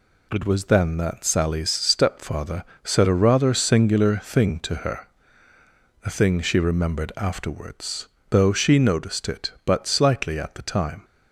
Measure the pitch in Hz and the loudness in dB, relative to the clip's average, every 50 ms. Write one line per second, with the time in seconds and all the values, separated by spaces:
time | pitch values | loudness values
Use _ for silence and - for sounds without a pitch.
0 | _ _ _ _ _ _ 104 104 92 98 95 98 98 - 110 98 90 82 80 82 | _ _ _ _ _ _ -6 -4 0 0 -2 -2 2 2 4 4 4 2 -2 -2
1 | 82 82 - - - - - 87 80 80 78 80 80 - - - - - - - | -4 -4 -6 -6 -6 -2 0 0 0 0 -2 -4 -4 -4 -4 -2 -2 -2 2 2
2 | 135 - - - - - - 76 73 78 82 90 - _ - _ _ - - - | 0 0 0 -6 -10 -6 -6 -6 -6 -6 -8 -10 -10 _ -20 _ _ -2 2 2
3 | 98 95 92 90 101 117 123 131 135 131 123 - - - 123 113 113 107 107 107 | 4 4 4 4 4 4 4 4 2 0 0 0 0 2 4 4 4 4 4 2
4 | 107 104 104 104 - - - 135 113 90 80 78 - - 85 71 - - - - | 2 2 0 -2 -8 -2 0 2 2 2 -2 -6 -8 -8 -8 -6 -6 -8 -8 -8
5 | - _ _ _ _ _ _ _ _ _ _ _ _ _ _ _ _ _ _ _ | -12 _ _ _ _ _ _ _ _ _ _ _ _ _ _ _ _ _ _ _
6 | _ 98 - - 107 95 90 85 82 - - 92 85 85 85 85 87 82 80 73 | _ -10 0 2 2 2 2 0 -2 0 0 2 2 2 0 0 0 -2 -2 -4
7 | 78 - - - 101 92 92 - - 85 73 - - - - _ - - - - | -4 -6 -6 -4 -4 -4 -4 -4 -8 -10 -10 -10 -14 -16 -16 _ -10 -10 -10 -10
8 | - _ _ _ _ _ - 101 98 98 101 - - - 147 143 135 113 87 80 | -12 _ _ _ _ _ 2 4 4 4 2 0 2 4 4 6 6 4 2 0
9 | - 98 - - - - - - - - - _ _ - 92 - - - - - | -4 -6 -10 -8 -6 -8 -8 -8 -10 -12 -12 _ _ 0 0 0 0 -6 0 2
10 | 143 139 127 - - - 80 78 71 - _ - - - - 104 82 73 - 73 | 2 2 2 0 -4 -6 -6 -6 -8 -10 _ -14 -14 -4 -2 -2 -2 -2 -8 -12
11 | - _ _ _ _ _ | -20 _ _ _ _ _